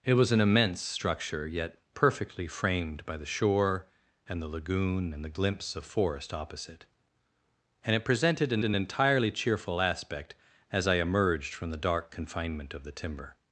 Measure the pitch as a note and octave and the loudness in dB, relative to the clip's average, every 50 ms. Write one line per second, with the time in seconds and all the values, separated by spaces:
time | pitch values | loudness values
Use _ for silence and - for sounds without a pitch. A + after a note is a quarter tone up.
0 | _ C3 B2+ B2 B2 F#2+ A#2 A2 G#2 G2+ G2+ A#2 A#2 F#2+ F2+ - - - - - | _ 4 4 4 6 6 6 6 6 6 6 6 4 2 0 -6 -8 -8 -8 -4
1 | - F2+ E2 - - - E2 D#2 D2+ D#2 E2 E2+ E2 E2+ - _ _ _ _ - | -2 -2 -2 -2 -4 -6 -6 -6 -6 -4 -4 -4 -4 -4 -8 _ _ _ _ 2
2 | - C#3 B2+ - G2+ - - - F2+ E2 - - - F#2+ F#2 F2+ E2+ D#2+ D#2 D#2 | 2 4 4 2 -6 -6 -6 -8 -8 -8 -4 -2 0 2 2 2 0 -4 -6 -8
3 | - - D#2+ D#2 D2+ - - - A2+ G#2 G2 G2+ G2+ G2 F#2+ F#2 - _ _ _ | -8 -8 -8 -8 -6 -8 -2 2 2 4 4 4 4 2 0 -2 -6 _ _ _
4 | _ _ _ _ _ - F#2 E2+ D#2+ D#2 D#2 D#2+ D#2 F2 F#2 F#2+ F#2+ F#2 F#2 F#2+ | _ _ _ _ _ -6 -6 -4 -4 -4 -6 -6 -2 -2 0 0 2 0 0 0
5 | F#2 E2+ D2+ D2 D#2 D#2+ D#2 F#2+ F#2+ G2 G2 G2 - - - D#2 - - - A2 | -2 -4 -6 -6 -8 -8 -2 0 0 0 0 -2 -8 -8 -8 -10 -12 -4 0 0
6 | G2 E2+ D2 C#2+ - - - D#2 D#2 - - - - - E2 - - _ _ _ | 2 2 0 -4 -8 -8 -8 -8 -8 -8 -10 -12 -12 -14 -16 -20 -20 _ _ _
7 | _ _ _ _ _ _ _ _ _ _ _ _ _ _ _ _ - A2+ A2 A2+ | _ _ _ _ _ _ _ _ _ _ _ _ _ _ _ _ -2 0 0 0
8 | - - B2+ A2 D3+ E3+ E3 - D3+ C3 B2 G#2+ A#2 G#2+ G#2 G2 F#2+ - - - | 2 0 2 4 4 2 4 2 0 2 2 0 2 2 2 0 0 -2 0 2
9 | C3+ C#3 C#3 C3 A#2 G#2+ - - - B2 A2 F#2 - - F2 F2 F#2 F2+ E2+ - | 2 4 4 4 2 0 -2 0 0 0 0 0 0 -4 0 0 0 0 0 -2
10 | - _ - D2 D#2 _ - _ _ _ _ _ _ _ - G2 F2+ F#2+ F2+ F2 | -6 _ -8 -10 -10 _ -18 _ _ _ _ _ _ _ -2 0 2 4 2 4
11 | E2+ F2 F#2 G2+ G2 F2+ E2+ D#2 C#2+ - - - F2 E2+ D#2+ D#2 D#2 F2+ E2+ E2+ | 2 2 2 4 4 2 2 0 -4 -10 -10 -8 -6 -6 -6 -2 0 0 0 0
12 | - - - - D#2+ D#2 - E2+ E2 E2 D#2+ D2+ D2 C#2 - D2+ C#2 D2+ - - | -2 -6 -10 -10 -10 -6 -6 -6 -4 -4 -6 -8 -10 -10 -12 -12 -12 -12 -12 -8
13 | - E2 D2+ C2+ C#2 - - _ _ _ | -8 -8 -8 -8 -12 -14 -18 _ _ _